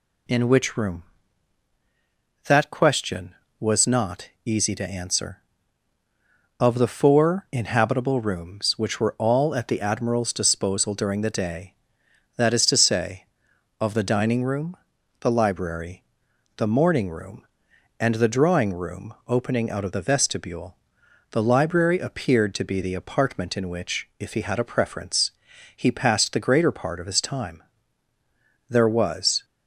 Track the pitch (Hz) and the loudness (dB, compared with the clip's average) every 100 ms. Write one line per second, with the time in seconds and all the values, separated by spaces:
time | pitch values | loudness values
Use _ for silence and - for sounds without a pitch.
0 | _ _ - 123 120 131 - - 104 85 | _ _ -2 0 4 4 2 -4 -4 -6
1 | - _ _ _ _ _ _ _ _ _ | -14 _ _ _ _ _ _ _ _ _
2 | _ _ _ _ - 143 - - 156 127 | _ _ _ _ 2 2 2 2 2 2
3 | - 95 90 _ _ _ 110 107 - 123 | -4 -8 -10 _ _ _ 0 2 2 2
4 | 98 92 - _ - 110 101 98 95 95 | 0 -8 -16 _ -2 -2 -2 -4 -6 -8
5 | 92 - 92 90 _ _ _ _ _ _ | -4 -4 -6 -14 _ _ _ _ _ _
6 | _ _ _ _ _ _ 123 120 120 - | _ _ _ _ _ _ 2 4 0 4
7 | 147 143 160 185 _ 127 101 120 110 127 | 6 6 4 -2 _ -6 0 2 2 0
8 | 127 135 107 90 85 101 - - 107 - | -2 -2 -2 -4 -8 -6 -4 -2 -4 0
9 | 107 - 113 123 151 135 - 113 104 110 | -2 0 0 2 0 -2 -4 -4 -2 -2
10 | 117 120 117 - 101 - 101 95 - 101 | -2 -2 -4 -2 -2 0 -2 -2 -2 -2
11 | 104 101 107 - 90 85 95 _ _ _ | -2 -2 -2 -2 -4 -6 -12 _ _ _
12 | _ _ _ - 117 117 - - - 92 | _ _ _ 0 2 2 2 4 4 2
13 | 87 95 _ _ _ _ _ _ 110 110 | -4 -12 _ _ _ _ _ _ -2 0
14 | 98 107 110 120 127 139 165 185 _ _ | 0 0 2 0 -2 -4 -6 -12 _ _
15 | _ _ 123 117 107 92 87 82 85 92 | _ _ 0 2 2 0 -6 -6 -8 -14
16 | _ _ _ _ _ - 110 117 170 151 | _ _ _ _ _ -4 0 2 4 2
17 | 95 80 95 117 _ _ _ _ _ _ | -2 -8 -14 -18 _ _ _ _ _ _
18 | 113 113 117 123 160 180 104 87 85 90 | 0 2 2 4 4 4 0 -4 -8 -8
19 | 101 - - 123 - 123 113 101 98 98 | -14 -18 -2 -2 0 -2 -2 -4 -4 -4
20 | 110 139 - 90 87 85 92 _ _ _ | 0 0 0 -4 -8 -12 -12 _ _ _
21 | _ _ _ 117 110 123 160 175 170 180 | _ _ _ 0 4 4 4 2 2 0
22 | 110 - - 123 104 - 92 95 92 92 | -4 -6 2 4 4 -2 -4 -2 -4 -6
23 | - - 135 - 90 - 92 87 92 - | -4 0 0 -2 -6 -6 -6 -8 -6 -8
24 | - _ 101 110 - 101 120 - 101 - | -10 _ -8 -6 -4 -4 -2 -2 -2 -4
25 | - - - _ _ - - _ 127 - | -6 -4 -4 _ _ -20 -20 _ -2 2
26 | 127 107 - 120 107 135 170 - 85 85 | 0 2 0 -2 2 2 2 -2 -10 -8
27 | 90 98 - 139 95 80 _ _ _ _ | -4 -4 -4 -8 -8 -12 _ _ _ _
28 | _ _ _ _ _ _ _ 120 113 113 | _ _ _ _ _ _ _ 4 4 2
29 | 95 82 - - _ _ | 0 0 -2 -4 _ _